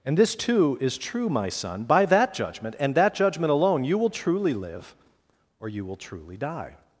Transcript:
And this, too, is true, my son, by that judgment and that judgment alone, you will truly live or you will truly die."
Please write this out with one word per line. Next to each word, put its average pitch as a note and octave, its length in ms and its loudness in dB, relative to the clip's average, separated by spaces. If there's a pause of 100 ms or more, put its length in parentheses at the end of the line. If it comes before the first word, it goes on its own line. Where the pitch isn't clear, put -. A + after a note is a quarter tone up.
And D3 140 0
this, G#3+ 180 4
too, F3 460 2
is C3 160 -2
true, A#3+ 320 -4
my G#2+ 200 0
son, F#2 340 -6
by D#3+ 240 4
that G#3 260 4
judgment A2+ 460 -6
and C#3 160 0
that G3+ 180 4
judgment E3 380 0
alone, D3+ 320 2
you D#3+ 140 0
will A3+ 120 2
truly F#3 440 0
live F2+ 420 -8 (640)
or A2 100 -8
you G#2 160 -6
will F#2+ 120 -8
truly F2 400 -14
die." C#3 380 -8 (240)